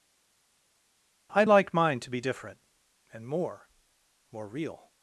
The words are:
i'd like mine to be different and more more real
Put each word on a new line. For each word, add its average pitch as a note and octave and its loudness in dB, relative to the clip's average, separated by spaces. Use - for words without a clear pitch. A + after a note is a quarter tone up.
i'd G#3+ 4
like G3+ 6
mine D#3+ 2
to B2+ -14
be B2 -4
different A#2+ -6
and A2+ -16
more C3 -6
more G#2+ -12
real A#2 -10